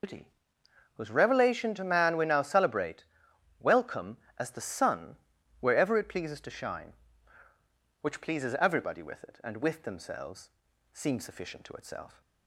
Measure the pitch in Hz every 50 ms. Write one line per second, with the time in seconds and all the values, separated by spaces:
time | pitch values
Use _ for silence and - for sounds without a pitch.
0 | - - - 76 - _ _ _ _ _ _ _ _ _ _ - _ _ _ -
1 | 113 98 107 139 185 226 262 254 247 247 240 240 - 220 208 185 190 185 175 175
2 | 170 165 165 160 160 160 151 143 139 - - 196 190 151 113 104 90 82 82 -
3 | - _ _ _ _ _ _ _ _ _ _ _ - 135 214 254 240 - - 98
4 | 87 95 117 _ _ - _ - 127 - - 117 - - - - 277 233 123 82
5 | 82 - - _ _ _ _ _ _ _ _ _ - 123 120 127 185 196 226 214
6 | 208 - - 185 165 151 147 - - 127 - - 131 110 95 80 78 - - _
7 | _ _ _ _ _ _ - - - - _ _ _ _ _ _ _ _ _ _
8 | - 151 - - - - 160 151 135 123 120 - 180 190 170 127 - 87 82 82
9 | 82 71 - - - - - - - 113 107 110 127 160 156 - - 117 98 85
10 | - - 90 - 67 76 92 - - _ _ _ _ _ _ _ _ _ _ -
11 | - 151 131 110 - - - - 90 - - - - - - - - - - -
12 | - - - _ _ _ _ _ _